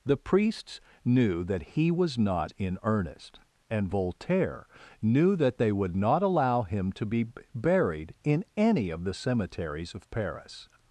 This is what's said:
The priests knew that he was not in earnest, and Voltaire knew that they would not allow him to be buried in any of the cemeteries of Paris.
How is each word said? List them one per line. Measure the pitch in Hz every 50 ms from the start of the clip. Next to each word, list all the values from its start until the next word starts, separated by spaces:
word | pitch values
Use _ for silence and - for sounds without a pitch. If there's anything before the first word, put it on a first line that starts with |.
| _
The | - 143
priests | - _ - - 196 214 226 220 - - - - - _ - - _ _
knew | 120 123 127 123 104 85 85 90
that | 87 98 90 -
he | - - 156 160 170
was | 170 170 180 165 127
not | 117 107 98 92 85 76 80 -
in | - 98 92 90 98 -
earnest, | 110 110 104 90 76 - - - - - - _ _ _ _ _ _
and | 113 107 101 90
Voltaire | 98 98 92 90 90 _ - - 180 190 151 87 67 - - _ - - - - - _
knew | - 110 117 139 165 190 202
that | 170 147 127 -
they | - 120 107
would | 104 98 98 90 85
not | 98 101 110 139 165 202
allow | 190 185 160 135 127 120 123 113
him | 85 110 101 92 95 -
to | - 117
be | 101 117 117 117 117 - - - _ -
buried | 117 110 160 185 190 147 98 78 78 80 - - _ _
in | 147 147 160 214 _ _
any | 214 214 226 220 156 104 87
of | 80 82 87
the | 98 92
cemeteries | - - 127 127 117 92 82 - - 85 78 73 78 87 - -
of | 95 - _
Paris. | - 113 104 87 69 - - - - - - _ _ _ _ _